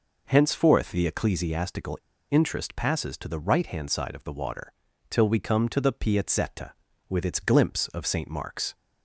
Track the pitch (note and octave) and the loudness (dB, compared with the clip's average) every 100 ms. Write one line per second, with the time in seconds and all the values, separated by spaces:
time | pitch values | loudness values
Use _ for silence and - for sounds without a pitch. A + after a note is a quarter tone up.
0 | _ _ - C3+ D3 - D#3+ G2 - F2+ | _ _ 2 4 4 4 6 6 4 0
1 | E2+ - A2+ F2 E2+ D#2+ F2 - - D2+ | 0 0 0 0 -2 -2 -4 -6 -8 -10
2 | _ _ _ D3 D#3+ - - - B2 D#3 | _ _ _ 0 2 -4 -8 -4 -4 -2
3 | C2+ - D#2+ D#2+ E2+ D3 F3 D#2+ C#2+ - | -6 -8 -8 -6 0 0 0 -6 -4 -4
4 | C2 D2 - C#2+ B1 - - _ _ _ | -4 -8 -10 -6 -6 -8 -12 _ _ _
5 | _ - A2 A2 - A2 A#2 - C3 - | _ 2 2 2 2 2 2 0 -2 0
6 | A2 G2+ - - E2 - - _ _ _ | 0 2 2 -2 -2 -6 -14 _ _ _
7 | _ F#2 F2 - - C#3+ G2+ - - E2+ | _ -2 0 -2 2 4 4 0 -4 -4
8 | D#2 E2 - D#2 - - - - _ _ | -4 -4 -4 -8 -8 -8 -8 -10 _ _